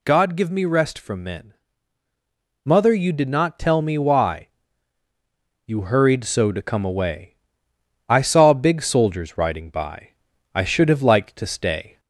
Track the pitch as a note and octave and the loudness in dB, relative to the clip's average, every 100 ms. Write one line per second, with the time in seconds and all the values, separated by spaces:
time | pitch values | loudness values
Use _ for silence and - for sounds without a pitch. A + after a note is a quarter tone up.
0 | - D3+ F#3+ E3+ F3+ F#3+ F#3 E3 D#3 - | 2 2 2 -2 -4 -2 0 0 -2 -6
1 | - G2 F2+ F2 G2+ _ _ _ _ _ | -12 -10 -8 -12 -14 _ _ _ _ _
2 | _ _ _ _ _ _ C3+ F3+ A3+ A3 | _ _ _ _ _ _ 2 4 4 2
3 | F3+ D3 C3+ C#3+ E3+ _ E3+ D#3+ D#3 D3+ | -2 -2 -2 -2 -4 _ 0 0 0 -2
4 | C#3+ C#3 G2+ - - _ _ _ _ _ | 2 2 2 -4 -14 _ _ _ _ _
5 | _ _ _ _ _ _ - A2 F2+ C3 | _ _ _ _ _ _ -8 -8 -2 2
6 | C3+ C3 A2+ - G#2+ G2 - A2 F#2+ F#2 | 4 2 -2 0 0 -2 -6 -4 -4 -4
7 | F2+ D#2+ - _ _ _ _ _ _ _ | -4 -6 -14 _ _ _ _ _ _ _
8 | - B2+ C3 E3 D#3 C3+ D#3+ E3 - B2+ | 0 0 4 6 6 6 0 -2 -2 2
9 | A2 F2+ D#2+ - E2 D#2+ D#2+ D2+ D#2 - | 0 -2 -10 -4 -4 -4 -10 -8 -8 -12
10 | - _ _ _ _ F#2+ F#2 - D#3+ D3 | -20 _ _ _ _ -4 -2 0 2 2
11 | C3 G#2+ - - G#2+ - F#2 D#2+ - _ | 4 2 0 -12 -12 -6 -6 -6 -10 _